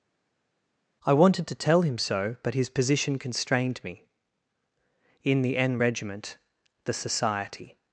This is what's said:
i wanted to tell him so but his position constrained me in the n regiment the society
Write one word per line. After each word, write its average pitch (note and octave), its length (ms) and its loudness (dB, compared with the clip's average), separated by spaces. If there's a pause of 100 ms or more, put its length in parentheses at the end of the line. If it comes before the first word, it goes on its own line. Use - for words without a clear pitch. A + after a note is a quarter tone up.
(1080)
i C#3+ 80 4
wanted F3 320 6
to C3 80 -10
tell E3 260 2
him C#3+ 160 0
so G#2 460 -4
but A#2+ 100 -2
his B2+ 160 0
position C3+ 480 0
constrained B2+ 680 -2
me F2+ 220 -12 (1160)
in C3+ 180 2
the B2+ 160 0
n B2+ 220 0
regiment A2 640 -2 (480)
the A#2+ 60 -2
society G#2+ 880 -4 (140)